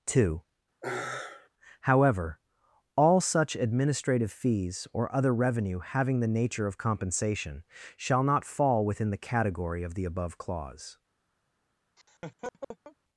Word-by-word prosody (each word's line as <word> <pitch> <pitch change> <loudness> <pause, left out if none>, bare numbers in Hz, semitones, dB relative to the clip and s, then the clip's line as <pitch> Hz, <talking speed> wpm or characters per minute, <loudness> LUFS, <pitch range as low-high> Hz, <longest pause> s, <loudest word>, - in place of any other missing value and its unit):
Two, 80 +2 +2 1.4
However, 130 - +4 0.6
all 165 +6 +8
such 160 -2 +2
administrative 125 -2 +1
fees 95 -8 -2
or 120 +2 -3
other 135 -1 +3
revenue 115 -6 0
having 135 +7 0
the 115 - +1
nature 110 -1 0
of 95 -2 -6
compensation 100 -7 -2 0.3
shall 125 +1 +1
not 140 +1 +3
fall 130 -7 +2
within 105 +1 -1
the 100 - -3
category 90 -8 -2
of 85 -1 -8
the 95 - -5
above 90 -1 -6
clause. 80 -8 -10
110 Hz, 110 wpm, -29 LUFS, 90-130 Hz, 1.4 s, all